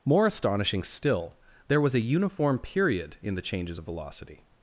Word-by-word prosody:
More 180 +10 +5
astonishing 100 - +1
still, - - 0 0.3
there 145 +1 +5
was 145 -2 +3
a 125 - +4
uniform 150 - +1
period 190 - -1
in 105 -3 -4
the 90 - -5
changes 85 -3 -5
of 80 - -11
velocity. 75 -4 -10
115 Hz, 170 wpm, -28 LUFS, 90-150 Hz, 0.3 s, More